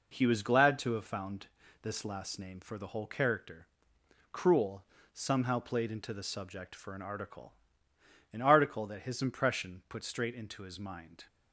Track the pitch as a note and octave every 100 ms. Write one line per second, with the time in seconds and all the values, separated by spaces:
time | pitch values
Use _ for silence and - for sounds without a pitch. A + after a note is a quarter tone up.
0 | _ - B2 A2+ G#2 B2 C#3+ C3+ B2+ A2+
1 | - G#2 F#2+ G2+ - _ - _ A2 -
2 | G#2+ G2 F#2+ - F#2 F#2 - G#2+ G2 A2
3 | G#2+ - C3 G#2 - E2 - _ _ _
4 | _ _ _ - F3+ D#3+ G2+ G2 _ -
5 | _ - - C3 B2 B2 - B2 A2+ A2
6 | - G2+ - - F#2 F#2+ F2+ - - F#2+
7 | F#2+ G2+ G2+ - - _ _ _ _ _
8 | _ - _ A2+ C3 D3+ B2 - G#2 G2+
9 | B2+ B2 C3+ - C3 - F#2 F2+ _ A2
10 | - - A#2 A#2+ A2 - F#2+ F#2 G2 F2
11 | E2 E2+ - _ _